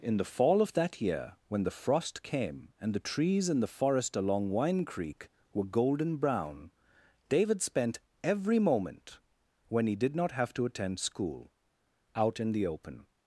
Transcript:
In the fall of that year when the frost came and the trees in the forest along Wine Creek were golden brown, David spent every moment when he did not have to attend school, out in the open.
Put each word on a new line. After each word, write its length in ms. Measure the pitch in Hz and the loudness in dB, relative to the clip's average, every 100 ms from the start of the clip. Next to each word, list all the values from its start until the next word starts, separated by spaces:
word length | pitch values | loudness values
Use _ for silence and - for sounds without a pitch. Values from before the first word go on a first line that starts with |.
In 160 | 117 107 | 0 0
the 80 | |
fall 380 | 110 - 131 196 | -2 2 4 4
of 100 | 214 | 2
that 280 | - 170 - | 0 -2 -2
year 340 | 101 76 60 - _ | -2 -2 -6 -16 _
when 140 | 104 | -2
the 80 | 90 | -2
frost 520 | - - 143 - - | -2 0 0 0 -12
came 480 | - 139 98 69 60 _ | -6 -4 -4 -6 -16 _
and 140 | 107 | -4
the 80 | 101 | -4
trees 480 | - - 165 196 180 | -4 0 2 2 2
in 100 | 147 | 0
the 80 | 110 | 0
forest 480 | - 135 131 120 | 0 2 2 0
along 340 | 104 98 101 98 | -2 0 0 0
Wine 360 | 101 151 185 | 0 0 0
Creek 420 | 175 - 80 - - _ _ | -4 -6 -8 -8 -18 _ _
were 120 | 104 | -4
golden 500 | 98 117 127 143 160 | 0 2 2 2 0
brown, 560 | 156 143 113 76 73 82 _ _ _ _ _ _ | 0 0 0 -4 -10 -16 _ _ _ _ _ _
David 340 | 143 214 202 | 2 4 0
spent 380 | - 143 120 - _ _ | 0 0 0 -2 _ _
every 380 | 160 208 196 226 | -2 0 4 4
moment 580 | 196 120 87 - - - _ _ _ _ _ | 6 4 0 -8 -20 -20 _ _ _ _ _
when 180 | 117 113 | 0 2
he 80 | 104 | 2
did 200 | 127 - | 0 0
not 140 | 175 | -2
have 240 | 131 120 | -2 -2
to 120 | - 120 | 0 -4
attend 340 | - 95 92 | -2 -4 -4
school, 500 | - - 90 65 58 _ _ _ _ _ _ | -6 -4 -4 -4 -14 _ _ _ _ _ _
out 260 | - 110 110 | 0 0 0
in 120 | 110 | -2
the 120 | 107 | 0
open. 440 | 92 78 - 60 - _ | -2 -4 -12 -16 -18 _